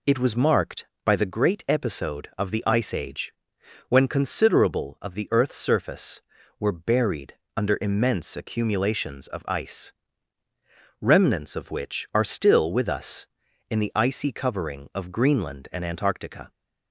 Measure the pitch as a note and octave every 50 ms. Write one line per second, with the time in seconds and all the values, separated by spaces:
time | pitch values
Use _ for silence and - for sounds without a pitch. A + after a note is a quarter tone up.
0 | _ - C#3 B2+ B2 B2 G#2+ A#2 C3+ D#3 C#3+ G2+ F2 _ - - - _ _ _
1 | _ - G#2 F2 G#2 F#2+ F#2 G#2+ B2+ E3 G#3 G3+ - - D3+ D3 - A#2 - -
2 | F#2+ D#2 D2 D2 C#2+ - _ - G2 F#2 F#2+ A2 - A2 A2 A#2+ A2+ - - D#2+
3 | C#2+ C#2 C#2 - - - _ _ _ _ _ _ _ - - - _ _ B2 C3
4 | C3+ B2+ - C#3 C#3 - - - A3 A3 F#3+ C3+ G#2+ F2+ D2+ F2 C#2+ C#2 C#2+ _
5 | - G2 F2+ G2+ G#2 - - A2+ C3 C#3+ - - - - A#2 G2 - - C#2+ -
6 | - - - - _ _ _ _ - _ _ _ G#2 G#2 F#2 E2 _ - A#2 B2+
7 | B2 G#2 E2+ D2 C2+ - - _ _ _ _ G#2 G#2 G2 G#2 - G#2 G#2 G2+ G2+
8 | A#2 B2+ A#2+ F2 D#2+ - - E2+ - - - A#2 A#2 A2 G#2 F#2+ F#2+ G#2 A2 -
9 | - D#2+ C#2 C#2 - - - F2 E2 - F#2 E2+ C#2+ - - - - - _ _
10 | _ _ _ _ _ _ _ _ _ _ _ _ _ _ _ _ _ _ _ _
11 | - A2 D3 F#3+ G3 D3 G2+ D#2 D2+ - - E2 D2+ - D#2+ D2 C#2 _ - -
12 | - _ - G#2+ G#2+ - - - - G#3 E3 F#2+ D#2 E2 F#2 A#2+ A#2+ G2 D2 C2+
13 | - - - - - _ _ _ _ _ _ _ _ _ A2 A2 G#2+ G2+ _ -
14 | A2+ C3 C3+ - - C#3+ A#2 - - B2+ G#2 G2 E2 D#2 C#2+ C#2 C#2 - _ G2+
15 | F2+ F#2 F2 G#2+ B2 C#3+ D3 A#2+ E2+ C#2+ C#2 C#2 C2+ - - F2+ F2 E2+ E2+ -
16 | G#2 G2 F#2+ - - D#2+ - - C2 - _ _ _ _ _ _ _ _